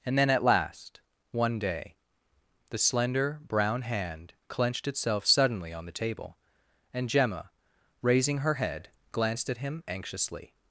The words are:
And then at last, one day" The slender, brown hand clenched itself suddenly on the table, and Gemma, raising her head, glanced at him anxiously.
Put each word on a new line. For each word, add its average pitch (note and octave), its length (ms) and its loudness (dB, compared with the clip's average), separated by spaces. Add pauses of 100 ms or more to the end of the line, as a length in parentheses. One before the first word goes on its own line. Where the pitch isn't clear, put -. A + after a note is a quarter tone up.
And C3 120 2
then C#3 120 4
at C3 140 2
last, - 560 2 (320)
one A#2 280 0
day" F#2 360 -4 (760)
The A2+ 60 -6
slender, C3 720 0
brown G#2+ 360 0
hand F2+ 500 -6 (140)
clenched - 400 -2
itself G#2+ 380 -2
suddenly G#2+ 480 2
on E2 120 -8
the F2 60 -10
table, G#2+ 460 -6 (560)
and B2+ 160 -2
Gemma, A#2 420 2 (500)
raising C3 380 4
her D3+ 160 0
head, F#2 340 -6 (220)
glanced A2+ 380 -2
at A#2+ 80 -2
him C#3+ 300 -6
anxiously. - 680 -6 (160)